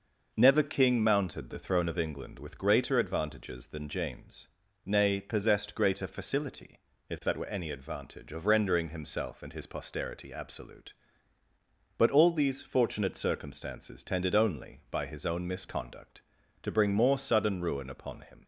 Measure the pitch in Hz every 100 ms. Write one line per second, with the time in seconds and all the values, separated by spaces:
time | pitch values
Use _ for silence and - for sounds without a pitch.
0 | _ _ _ - 127 139 147 - 131 123
1 | 110 101 90 80 64 - - 90 85 80
2 | 80 69 58 53 71 - 98 110 123 127
3 | 95 90 76 - - 62 - 76 76 92
4 | 80 57 53 - - _ _ _ - 104
5 | 101 101 - 110 104 104 - - 101 92
6 | 92 - - 139 151 - - - _ _
7 | _ 85 92 80 80 101 80 69 69 76
8 | 67 - 58 80 90 107 101 87 82 82
9 | 76 - 65 - 73 78 - 78 - 80
10 | 67 62 71 67 73 - 58 52 - -
11 | _ _ _ _ _ _ _ _ _ -
12 | 117 143 175 165 139 131 - 131 117 -
13 | 98 - 95 80 73 - 71 64 - -
14 | - 92 90 104 110 73 52 - _ 80
15 | 71 78 87 87 90 92 - - 62 52
16 | 52 - _ _ _ _ - 90 104 101
17 | 127 139 - 110 104 95 85 69 67 67
18 | 69 58 - -